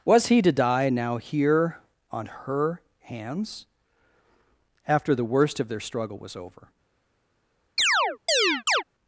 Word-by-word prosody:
Was 230 +4 +5
he 240 0 +5
to 175 - +4
die, 135 -1 +1
now, 120 -1 -2
here 150 +6 0 0.3
on - - -8
her 150 +5 -5 0.2
hands, 130 - -10 1.2
after 150 0 +1
the 125 -3 -2
worst 140 +6 +1
of 140 - -3
their 110 -2 -8
struggle 110 -3 -8
was - - -15
over? 90 -1 -17
135 Hz, 110 wpm, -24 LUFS, 120-155 Hz, 1.2 s, Was